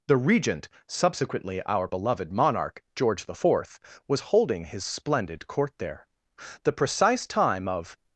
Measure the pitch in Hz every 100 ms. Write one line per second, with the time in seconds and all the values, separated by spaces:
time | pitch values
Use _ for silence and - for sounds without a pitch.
0 | - 135 135 226 120 80 - _ _ -
1 | 175 - 135 123 95 95 - 101 90 92
2 | 107 120 82 98 147 107 78 - _ -
3 | 123 98 - 87 175 101 - - - -
4 | - 139 - 208 196 92 82 101 - -
5 | - 143 87 80 - - 143 _ 85 71
6 | _ _ _ - - - 151 139 139 -
7 | 196 247 - - 156 95 92 90 87 -
8 | _